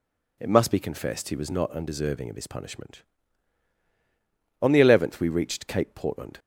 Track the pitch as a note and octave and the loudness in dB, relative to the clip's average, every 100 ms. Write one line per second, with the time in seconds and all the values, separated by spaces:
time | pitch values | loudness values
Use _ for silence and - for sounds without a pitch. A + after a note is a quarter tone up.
0 | _ _ _ _ - A2 A#2 G2 - D2+ | _ _ _ _ 2 4 4 -2 -4 -8
1 | C#2 A1+ - C#2+ D#2 F2+ - D#2+ D#2+ D2 | -8 -8 -8 -8 -4 -4 -4 -6 -8 -4
2 | D2+ C2+ B1 G1+ - A#1 - - - - | -4 -4 -10 -12 -14 -14 -14 -16 -18 -20
3 | _ _ _ _ _ _ _ _ _ _ | _ _ _ _ _ _ _ _ _ _
4 | _ _ _ _ _ _ B2+ D3 C3 A2 | _ _ _ _ _ _ 4 6 8 8
5 | E2+ - E2+ E2 E2 - - G2 - - | 4 -2 0 0 -2 -6 -4 -4 -4 -4
6 | D#2 - - - | -8 -6 -14 -16